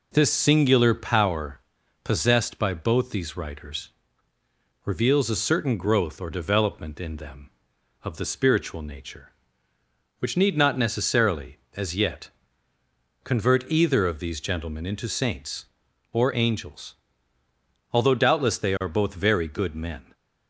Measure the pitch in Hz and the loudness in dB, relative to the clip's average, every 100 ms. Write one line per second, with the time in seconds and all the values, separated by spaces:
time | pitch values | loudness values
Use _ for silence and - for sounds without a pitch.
0 | _ - 147 - - 156 139 127 120 110 | _ 2 2 2 2 4 6 6 6 2
1 | - 113 101 82 76 73 _ _ _ _ | 0 2 2 0 -6 -10 _ _ _ _
2 | - 101 117 120 - - 101 85 113 123 | -4 0 4 4 2 -4 -4 0 0 0
3 | 127 101 82 - 76 73 73 78 - _ | 0 -6 -6 -8 -8 -10 -12 -14 -14 _
4 | _ _ _ _ _ _ _ _ - 87 | _ _ _ _ _ _ _ _ -8 0
5 | 120 143 117 104 - 170 156 107 95 107 | 2 2 0 -2 0 0 0 -2 2 2
6 | 82 - 87 85 82 104 107 - 82 76 | 0 -6 -6 -6 0 2 2 -4 -12 -8
7 | 85 80 73 71 71 _ _ _ _ _ | -8 -8 -12 -16 -20 _ _ _ _ _
8 | 101 82 95 - 135 110 - 82 76 71 | -12 -8 -8 0 2 2 -2 -10 -10 -12
9 | - 69 - _ _ _ _ _ _ _ | -16 -18 -20 _ _ _ _ _ _ _
10 | _ _ 127 175 196 151 143 127 117 - | _ _ -4 2 2 4 2 2 0 0
11 | - 123 110 80 65 - _ - 90 87 | 0 2 2 0 -8 -16 _ -8 -6 0
12 | 98 - - _ _ _ _ _ _ _ | -2 -2 -20 _ _ _ _ _ _ _
13 | _ _ - 123 104 127 - 160 165 127 | _ _ -4 0 2 2 2 0 2 2
14 | 90 76 87 80 - 87 80 78 87 104 | 0 -2 -6 -6 -4 -4 -4 -6 -6 -6
15 | 113 - 127 71 - - - _ _ _ | -6 -4 -4 -4 -10 -14 -16 _ _ _
16 | _ 117 127 - 117 107 82 - - _ | _ 0 0 2 0 -2 -8 -16 -20 _
17 | _ _ _ _ _ _ _ _ _ 120 | _ _ _ _ _ _ _ _ _ 2
18 | 135 123 127 156 127 - 101 95 90 85 | 4 4 4 4 0 0 -2 -2 -2 0
19 | 101 85 101 101 82 - 92 78 82 73 | -2 0 2 2 -2 -4 -4 -4 -8 -10
20 | - _ _ _ | -16 _ _ _